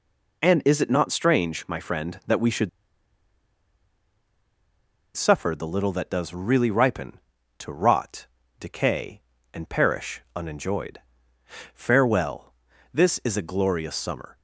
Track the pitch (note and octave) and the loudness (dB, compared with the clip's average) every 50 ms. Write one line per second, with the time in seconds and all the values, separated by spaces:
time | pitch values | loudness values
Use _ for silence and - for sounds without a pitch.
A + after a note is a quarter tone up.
0 | _ _ _ _ _ _ _ _ - F3 F3+ D#3 - C#3 D3+ D3 - - B2 C#3+ | _ _ _ _ _ _ _ _ 4 4 4 6 6 4 4 4 2 2 4 2
1 | - - - - - E3+ E3 G#2+ F2 E2 D#2 - - - E2+ D#2+ - - F2+ D#2 | 2 0 -2 0 2 4 4 4 2 0 -4 -8 -8 -6 -8 -8 -4 -4 -4 -4
2 | D#2 E2+ F2+ - _ - A2+ F#2 A#2 A#2+ A2 - A2+ F#2 _ _ _ _ _ _ | -4 -6 -8 -10 _ 0 0 2 2 0 2 0 -2 -4 _ _ _ _ _ _
3 | _ _ _ _ _ _ _ _ _ _ _ _ _ _ _ _ _ _ _ _ | _ _ _ _ _ _ _ _ _ _ _ _ _ _ _ _ _ _ _ _
4 | _ _ _ _ _ _ _ _ _ _ _ _ _ _ _ _ _ _ _ _ | _ _ _ _ _ _ _ _ _ _ _ _ _ _ _ _ _ _ _ _
5 | _ _ _ - - - G3 - - F2 D#2+ D2 D#2+ D#2+ F2 G2+ G2 G2+ F2 F2+ | _ _ _ -2 2 2 2 4 2 -4 -4 -2 -6 -4 -2 0 -2 0 -2 -4
6 | - _ - F2+ F2 D#2+ - F2+ F#2 G#2+ C3 B2+ A#2+ A#2 G2 G#2+ B2+ C3 - - | -4 _ -4 -4 -4 -6 -8 -8 -2 0 2 2 2 2 2 2 2 2 0 -4
7 | C2+ B1 - - _ _ _ _ _ _ _ _ - - C#2+ D2 F#2 A#2+ G#2+ C2+ | -12 -12 -14 -20 _ _ _ _ _ _ _ _ -14 -12 -6 2 4 4 4 4
8 | - - - - - _ _ _ _ _ _ _ - F2+ - - C#3+ B2+ F#2 D2 | 0 -8 -16 -18 -20 _ _ _ _ _ _ _ -14 -12 -6 0 0 0 0 -2
9 | A1+ G1+ G2+ - _ _ _ _ _ _ - - E2 _ - D#3 D3 F#2+ C2 - | -6 -10 -14 -20 _ _ _ _ _ _ -12 -12 -10 _ -2 0 0 0 0 -2
10 | - - - - _ _ _ F2+ E2+ D#2+ D2+ D2 - F#2+ G2+ F2 A#1+ - - - | -8 -12 -14 -14 _ _ _ -10 -8 -8 -10 -8 -6 -4 -4 -4 -6 -10 -14 -18
11 | _ _ _ _ _ _ _ _ _ _ - - - - _ _ - - A#2+ C3+ | _ _ _ _ _ _ _ _ _ _ -20 -20 -20 -20 _ _ 0 4 4 4
12 | C3+ A#2+ G#2+ F#2 D#2+ D2 B1 - - _ _ _ _ _ _ _ _ _ - C3+ | 6 4 2 0 0 -2 -6 -10 -16 _ _ _ _ _ _ _ _ _ 0 2
13 | F3+ F3 - - _ A#2+ G2 G#2 E2+ D#2 F2+ F#2+ F#2+ F#2+ F2+ E2 D#2+ D#2+ - - | 2 2 2 -2 _ -2 -2 -2 -4 -2 -2 0 2 2 0 -2 -4 -6 -8 -8
14 | - F2+ D2+ B1 - - - _ | -6 -8 -8 -8 -12 -18 -20 _